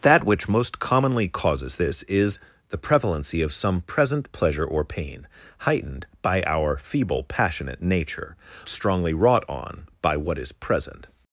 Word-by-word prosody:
That - - +8
which 105 -1 +1
most 115 +4 +1
commonly 130 -4 +2
causes 65 -6 -1
this - - +2
is, 100 +1 +1 0.3
the - - -6
prevalency 85 - +1
of 75 -1 -1
some 95 0 +2
present 145 - 0
pleasure 75 +1 0
or 75 -2 -1
pain, - - -10 0.3
heightened 70 -2 -2 0.2
by 95 0 +1
our 75 -3 0
feeble 70 -1 -2
passionate 65 -2 -2
nature, 90 -2 -2 0.3
strongly 90 -5 +3
wrought 120 +8 +4
on - - -10 0.2
by 75 - +2
what 75 - -3
is - - -7
present. - - -3
90 Hz, 150 wpm, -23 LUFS, 75-110 Hz, 0.3 s, That